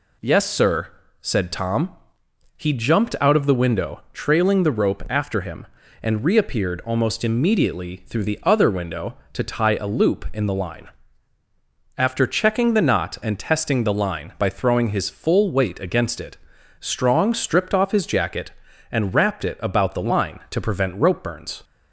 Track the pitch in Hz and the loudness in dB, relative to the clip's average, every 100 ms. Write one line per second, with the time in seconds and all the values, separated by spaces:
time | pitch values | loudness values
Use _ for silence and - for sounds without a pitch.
0 | _ _ 113 180 - - 107 82 87 - | _ _ 2 2 2 2 2 2 -6 -18
1 | _ _ - 107 87 - 92 104 185 - | _ _ -2 -2 -2 -4 -2 -2 -2 -6
2 | _ _ _ _ _ _ 151 131 113 175 | _ _ _ _ _ _ -4 -2 2 2
3 | 233 - 139 147 143 127 127 104 78 73 | 2 2 2 4 2 2 2 2 -2 -8
4 | - - - 160 180 196 165 110 101 95 | -16 -8 0 2 4 4 2 2 0 0
5 | - 135 139 104 90 82 - - - - | -4 -4 -2 -4 -4 -10 -16 -20 -20 -6
6 | 110 107 131 214 202 120 92 87 - 117 | -2 0 2 2 2 -2 -2 -4 -4 0
7 | 113 - 113 113 165 214 110 80 90 92 | 0 -2 -2 0 2 2 0 -2 -10 -12
8 | - 117 101 104 - 220 147 92 85 85 | -6 -4 -4 -2 0 4 2 0 -6 -6
9 | 90 - - - 110 - 110 107 101 117 | -8 -10 -12 -8 -8 0 0 0 -2 0
10 | 202 101 - 107 104 98 87 82 - _ | 0 0 -4 -2 -2 0 -4 -8 -20 _
11 | - _ _ _ _ _ _ _ _ - | -20 _ _ _ _ _ _ _ _ -2
12 | 156 - 127 - 233 220 240 220 151 101 | -2 2 0 2 0 2 2 4 4 2
13 | 85 - 110 104 - 156 - 131 107 101 | 0 -6 -4 -4 0 -2 0 0 0 0
14 | 98 80 78 - 98 - 127 120 117 104 | -2 -4 -10 -2 -2 0 2 2 2 -2
15 | - - - 185 208 131 110 - 92 120 | -4 -4 2 2 2 2 0 -2 -2 0
16 | 117 - 76 - - - - _ - - | 0 -4 -12 -14 -20 -20 -20 _ -10 0
17 | 127 135 214 233 - 170 180 190 190 208 | 2 2 2 -2 0 0 2 0 2 0
18 | - 98 85 - - - - - - 113 | 0 -2 -2 -4 -8 -14 -20 -20 -6 -2
19 | 101 120 202 - 90 - 107 104 95 92 | 0 2 0 -2 -6 -4 -2 0 0 0
20 | 101 127 85 76 - 120 110 95 95 92 | 0 0 -2 -8 -8 -4 -2 -2 -2 2
21 | 160 170 85 76 - - - _ _ | 2 2 -6 -10 -14 -16 -18 _ _